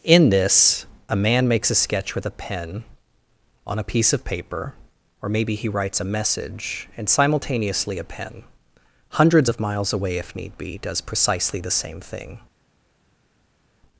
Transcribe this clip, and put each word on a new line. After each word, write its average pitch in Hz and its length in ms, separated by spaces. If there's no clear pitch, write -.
In 165 280
this - 560
a 123 60
man 113 320
makes 117 220
a 117 60
sketch - 400
with 101 100
a 101 60
pen 90 540
on 104 100
a 107 60
piece - 300
of 131 120
paper, 90 480
or 101 80
maybe 110 240
he 107 160
writes 101 320
a 98 40
message, - 920
and 107 100
simultaneously 123 920
a 87 40
pen, - 380
hundreds 156 420
of 117 140
miles 104 340
away 92 240
if - 180
need 95 220
be, - 180
does - 240
precisely - 600
the 92 100
same 82 300
thing. - 400